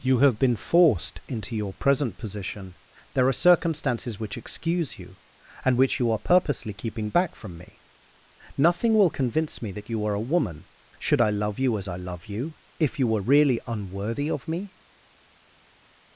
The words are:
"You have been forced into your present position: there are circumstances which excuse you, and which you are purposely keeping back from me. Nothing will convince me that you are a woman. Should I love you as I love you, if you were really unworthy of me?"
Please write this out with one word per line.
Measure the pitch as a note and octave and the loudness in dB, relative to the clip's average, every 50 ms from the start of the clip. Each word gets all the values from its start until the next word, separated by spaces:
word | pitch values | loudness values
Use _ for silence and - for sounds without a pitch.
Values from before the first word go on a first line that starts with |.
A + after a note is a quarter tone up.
| - | 2
"You | B2+ C3 | 2 2
have | A#2 B2+ C#3 A2+ - | 4 4 4 4 4
been | C3+ B2 A#2+ | 2 2 2
forced | - - - - E3+ F3+ D3+ G#2+ - - - - - - | 0 -2 2 4 6 6 6 4 2 -4 -6 -8 -10 -10
into | - B2+ A2+ G#2+ - A#2 | -6 -6 -6 -4 -4 -4
your | G#2+ G#2 G2 F#2+ | -4 -4 -4 -6
present | _ - C#3 C#3 C#3 D3 A#2 - | _ 2 2 2 2 0 -4 -4
position: | - A2+ G2+ F#2+ G#2 F#2+ - - G#2 G2 F#2+ F2+ _ _ _ _ - - _ _ | -6 -8 -6 -6 -6 -6 -8 -8 -10 -12 -12 -14 _ _ _ _ -20 -20 _ _
there | C3 B2+ | 2 2
are | C3 C3+ - - F3 | 2 2 4 6 6
circumstances | F3+ F3 - E3 D#3 - - - B2 A2+ - B2 G#2+ G2 | 6 6 2 -2 -2 0 -2 -2 -2 -2 -2 -4 -4 -4
which | A2 G#2 - | -6 -6 -6
excuse | A#2 - - - - - E3 F3 F3+ D#3+ B2 - | -6 -4 -4 -4 -2 0 0 0 0 -2 -4 -4
you, | - F2+ F2 F#2 _ _ _ _ _ _ - - - - | -10 -12 -14 -14 _ _ _ _ _ _ -20 -20 -2 0
and | C3+ B2+ | 0 4
which | A#2 C3 C3 - - | 4 2 2 2 0
you | B2 A#2 | 0 0
are | A2 G#2+ - | 0 -2 2
purposely | - F3 F#3 - - C#3 - - G#2+ G2+ | 2 2 2 4 2 -4 -2 -4 -6 -8
keeping | - - A2+ - - G#2+ G#2+ | -4 -6 -6 -4 -4 -6 0
back | - E3+ F#3 F3+ - | 0 0 0 0 -6
from | - - G2 E2+ | -10 -10 -10 -10
me. | E2 D#2+ - - _ _ _ _ _ _ _ _ _ _ _ _ _ - - - | -10 -12 -16 -18 _ _ _ _ _ _ _ _ _ _ _ _ _ -20 -10 -2
Nothing | - C#3 E3+ F3 - - A3+ A3 | 2 2 2 2 2 0 2 4
will | G#3+ G3+ D#3+ - | 4 4 2 2
convince | - C3+ A#2+ A2 D#3 D#3+ D3+ - - | 0 -2 0 0 -2 -2 -2 -6 -6
me | A#2+ G#2 F2+ | -6 -6 -6
that | G#2 - - | -6 -6 -4
you | A#2 G#2+ G#2 | -2 -2 0
are | G#2+ G2+ | 0 0
a | G2+ A2+ B2+ | -2 0 0
woman. | D#3 F3+ A#2 F2+ D#2 D#2 F#2 _ _ _ _ _ - | 0 0 0 0 -4 -10 -16 _ _ _ _ _ -16
Should | - - - D3+ B2 | -8 0 0 2 2
I | A#2 G#2+ | 2 2
love | G#2 G2+ G#2+ G#2+ G#2 A#2 | 2 0 -2 -2 -2 0
you | C3+ B2+ A2+ | 0 0 0
as | G2+ F#2 | 0 -2
I | G2 F2 | -4 -4
love | F#2 F2+ F2+ F2+ E2+ - | -6 -6 -6 -8 -8 -8
you, | - G2+ G#2+ C3 E3 D3+ _ _ _ _ _ | -8 -6 -4 -4 -6 -8 _ _ _ _ _
if | D#3+ C#3+ - | -2 -2 0
you | - C3 | 0 0
were | A2+ A2 G#2 F#2+ A2 C#3 | 2 2 0 2 4 4
really | D3 D3+ C#3+ B2 - - | 6 6 4 2 0 -2
unworthy | - A#2 G#2+ G2+ F#2 F#2 G2 G2 A2 A#2 B2 C#3+ | -4 -4 -4 -4 -6 -6 -4 -4 -4 -4 -4 -4
of | D3+ D#3+ C#3 - | -4 -4 -4 -4
me?" | - E3 F3 G#3 G3 _ _ _ _ _ _ _ _ _ _ _ _ _ _ _ _ _ _ _ _ _ _ _ _ _ _ _ _ _ | -6 -6 -6 -6 -10 _ _ _ _ _ _ _ _ _ _ _ _ _ _ _ _ _ _ _ _ _ _ _ _ _ _ _ _ _